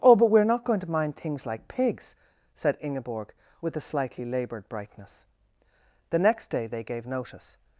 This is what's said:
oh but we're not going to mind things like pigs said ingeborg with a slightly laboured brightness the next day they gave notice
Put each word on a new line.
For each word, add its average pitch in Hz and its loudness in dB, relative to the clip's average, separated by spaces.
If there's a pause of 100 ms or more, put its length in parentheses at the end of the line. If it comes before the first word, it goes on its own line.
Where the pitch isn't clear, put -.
oh 247 12
but 214 6
we're 214 6
not 240 0
going 220 0
to 165 -8
mind 156 0
things 147 -6
like 113 -6
pigs - -4 (400)
said 143 0
ingeborg 123 -6 (260)
with 160 -4
a - -8
slightly 131 -4
laboured 120 -6
brightness 104 -12 (880)
the 165 -2
next 208 0
day 120 -2
they 113 -8
gave 117 -8
notice - -10 (240)